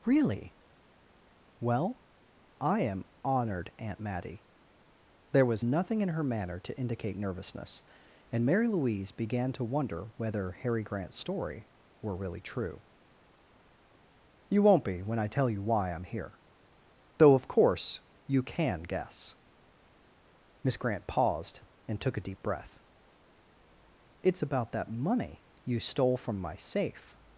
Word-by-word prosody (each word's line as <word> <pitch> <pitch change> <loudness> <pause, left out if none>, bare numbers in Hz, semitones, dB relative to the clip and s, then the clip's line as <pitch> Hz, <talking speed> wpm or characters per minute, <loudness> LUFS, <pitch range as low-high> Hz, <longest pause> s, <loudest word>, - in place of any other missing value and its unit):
"Really? 270 +2 +3 1.0
Well, 120 0 0 0.6
I - - +3
am 95 -1 -2 0.2
honored, 120 -10 0
Aunt 110 -2 -8
Mattie." 100 -5 -7 0.9
There 135 -1 +8
was 115 -2 +1
nothing 175 - +1
in 195 - +2
her 160 -1 -1
manner 105 -10 -2
to 135 - -9
indicate 115 -6 -4
nervousness, 95 -2 -5 0.5
and 115 0 +1
Mary 210 - +5
Louise 115 - 0
began 125 +5 -1
to 125 - -4
wonder 115 - -3
whether 105 -5 -3
Harry 115 +3 -2
Grant's 100 -3 -6
story - - -5 0.3
were 105 -3 -4
really 90 -2 -6
true. - - -6 1.6
"You 205 +1 +5
won't 195 -9 +9
be 95 -2 -3
when 110 +3 -2
I 105 - +1
tell 130 +4 +2
you 105 -3 -2
why 100 -4 +1
I'm 90 +2 -8
here! - - -8 0.8
Though 145 -4 +12
of 130 - 0
course - - +4 0.3
you 135 -1 +3
can 130 - -1
guess." 85 - -2 1.3
Miss - - +3
Grant - - -3
paused - - +1 0.3
and 105 -2 -4
took 130 - -1
a 105 - -5
deep 95 0 -9
breath. - - -5 1.4
"It's 185 -3 +4
about 130 -6 -1
that 110 - -4
money 195 - -1 0.2
you 120 -2 -1
stole 125 -2 +3
from 115 -5 -5
my 85 -4 -6
safe!" - - -2
115 Hz, 135 wpm, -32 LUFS, 100-135 Hz, 1.6 s, Though